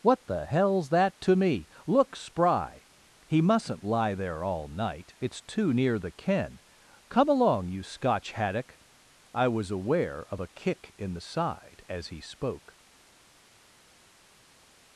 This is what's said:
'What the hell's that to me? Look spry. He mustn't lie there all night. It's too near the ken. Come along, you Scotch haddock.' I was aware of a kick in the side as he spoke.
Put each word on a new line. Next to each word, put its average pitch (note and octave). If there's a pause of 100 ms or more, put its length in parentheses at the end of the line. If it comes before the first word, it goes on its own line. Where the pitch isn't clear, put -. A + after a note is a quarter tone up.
'What B3
the E2
hell's F#3
that F3+
to F#3
me? F3 (180)
Look B3+
spry. C#3+ (420)
He D#3
mustn't F3
lie G#2+
there F2
all E2+
night. E2
It's -
too G3
near A#2+
the F2
ken. A2 (480)
Come C#4+
along, F3
you F#2+
Scotch -
haddock.' G#2+ (560)
I B2
was A2
aware F#2+
of F#2+
a F2+
kick -
in F#2+
the E2+
side -
as F2
he E2
spoke. - (2250)